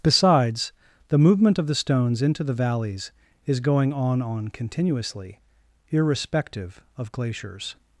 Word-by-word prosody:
Besides, 150 -8 +4 0.4
the 150 - +3
movement 200 +5 +6
of 165 - -2
the 150 - -1
stones 125 -2 0
into 155 +3 0
the 135 -4 -3
valleys 115 -5 -3 0.3
is 140 -3 -1
going 140 +1 +1
on 130 -2 -1
on 115 -3 -5
continuously, 115 - -5 0.5
irrespective 145 - -2 0.2
of 120 -4 -9
glaciers. 110 -5 -8
130 Hz, 130 wpm, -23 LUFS, 115-150 Hz, 0.5 s, movement